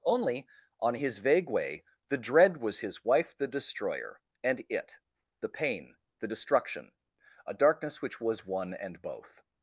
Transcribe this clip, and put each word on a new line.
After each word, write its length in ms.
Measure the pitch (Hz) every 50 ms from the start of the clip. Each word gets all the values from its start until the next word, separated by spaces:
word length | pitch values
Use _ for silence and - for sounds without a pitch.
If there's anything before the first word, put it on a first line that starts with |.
| -
Only, 420 | 165 226 254 226 143 120 135 147 _ - - _ _ _ _
on 160 | 110 120 120
his 240 | 120 143 135 107 -
vague 300 | 98 135 151 185 180 147
way, 340 | 110 90 73 69 76 80 _ _ _ _ _ _
the 80 | 139
dread 400 | 131 110 107 131 160 180 196 170
was 220 | 147 117 107 101 -
his 260 | - 101 90 - _
wife, 300 | 110 127 127 127 - -
the 100 | _ 139
destroyer, 720 | 127 117 139 131 - - - 104 92 76 65 57 52 - _ _ _ _ _ -
and 200 | 127 131 117 - _
it 300 | 110 - - - - - _ _ _ _ _ _ _ _
the 80 | - -
pain, 460 | - - 156 139 113 85 67 62 - _ _ _ _ _
the 80 | 110
destruction, 680 | 104 110 - - - 143 123 - - - 76 58 50 _ _ _ _ _ _ _ - _ - _
a 60 | - 104
darkness 480 | 104 143 151 160 - 151 151 - -
which 180 | - 127 - -
was 260 | 113 113 113 107 -
one 280 | 92 95 95 92 90 92
and 280 | - 98 95 90 -
both. 400 | - 82 65 53 - - - - _ _ _ _